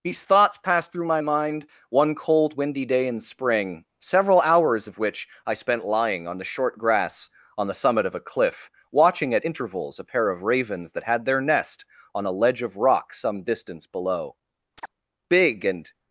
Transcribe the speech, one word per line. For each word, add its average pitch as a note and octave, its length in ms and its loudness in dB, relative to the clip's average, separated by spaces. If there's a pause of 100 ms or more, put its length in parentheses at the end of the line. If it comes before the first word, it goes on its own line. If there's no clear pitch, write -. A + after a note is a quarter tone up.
These - 200 -4
thoughts G3 340 6
passed F3 340 0
through E3+ 160 -4
my D#3+ 140 2
mind D3+ 460 -2 (240)
one D3+ 260 2
cold, D#3 400 2
windy C#3 300 -4
day B2+ 200 2
in A#2 140 -4
spring, G#2 640 -2 (160)
several F#3+ 400 4
hours D#3 480 4
of G2+ 100 -14
which G#2 300 -2 (180)
I A2+ 60 -2
spent A#2 320 -2
lying G#2 420 0
on F2+ 120 -6
the F#2 60 -10
short B2+ 340 -4
grass G#2 500 0 (300)
on G2+ 100 -2
the F#2+ 60 -4
summit A2+ 320 2
of F#2 100 -4
a F2 40 -6
cliff, - 500 -2 (220)
watching C#3+ 420 2
at G#2+ 120 0
intervals F#2+ 560 -6
a F2+ 40 -12
pair A2+ 260 -2
of F2+ 140 -6
ravens G#2 480 -2
that - 140 -10
had A#2 200 -2
their C3+ 160 0
nest C3+ 460 -2 (280)
on G2+ 120 -4
a F#2 60 -2
ledge A#2 300 0
of G2 140 -8
rock A2+ 380 0
some G#2 280 -4
distance F2+ 440 -6
below. F2+ 500 -6 (920)
Big D3+ 340 2
and F#2 280 -4 (180)